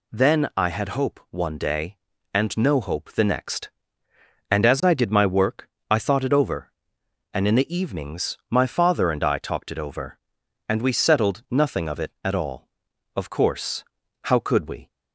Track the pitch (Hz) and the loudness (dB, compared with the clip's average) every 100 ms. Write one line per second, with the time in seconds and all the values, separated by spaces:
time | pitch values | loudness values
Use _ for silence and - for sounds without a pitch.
0 | _ 110 131 156 143 - 87 87 98 131 | _ 0 2 2 0 0 -2 -2 -4 -2
1 | 135 - _ 87 82 76 78 78 85 _ | -4 -6 _ -4 -4 -2 -4 -4 -6 _
2 | _ _ _ 101 107 - 127 143 104 78 | _ _ _ -2 0 0 2 2 0 -6
3 | - - 107 73 - - - _ _ _ | -4 0 0 0 -6 -10 -12 _ _ _
4 | _ _ _ _ _ 104 113 135 185 147 | _ _ _ _ _ 2 4 4 2 2
5 | 110 104 101 95 98 - - _ _ 110 | 2 4 4 4 2 0 -20 _ _ -2
6 | - 139 131 143 101 73 - _ _ _ | 0 0 2 2 2 -4 -8 _ _ _
7 | _ _ _ 98 101 113 135 175 180 90 | _ _ _ 0 2 2 2 -4 -4 -6
8 | 71 85 - - _ 123 127 - 175 147 | -8 -8 -10 -10 _ 0 2 2 2 2
9 | 90 76 78 71 - 80 - 78 73 71 | 0 2 0 -2 -4 -6 -6 -8 -8 -8
10 | 69 - _ _ _ _ - 110 127 120 | -12 -14 _ _ _ _ -6 -2 -2 -2
11 | 139 143 101 95 _ 127 151 98 80 76 | 0 2 2 -2 _ 0 0 -2 -4 -4
12 | 78 _ 95 92 73 65 _ _ _ _ | -6 _ -4 -2 -4 -8 _ _ _ _
13 | _ - 95 - 107 69 - - _ _ | _ -8 -6 0 2 0 -8 -12 _ _
14 | _ _ - 127 - 113 76 62 - _ | _ _ 0 0 2 -2 -2 -12 -14 _
15 | _ | _